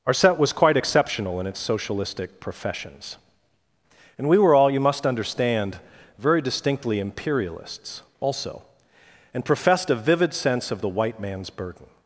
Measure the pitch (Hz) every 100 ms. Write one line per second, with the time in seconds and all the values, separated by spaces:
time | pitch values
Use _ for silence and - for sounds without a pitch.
0 | - 135 190 165 143 - 160 139 - 151
1 | - - 95 90 92 - - 92 - 101
2 | 95 - 92 _ - - 101 - - 69
3 | - - _ _ _ _ _ _ _ _
4 | _ - 139 190 190 143 139 135 139 139
5 | 143 120 104 - 123 113 98 90 - -
6 | - - 127 165 127 - 143 135 120 104
7 | 98 - 156 139 90 82 - - - -
8 | _ _ 135 139 - - _ _ _ _
9 | _ _ _ 127 - 143 - 180 - 123
10 | 117 170 175 - 139 123 - 104 101 92
11 | 110 113 101 95 92 - 92 85 - _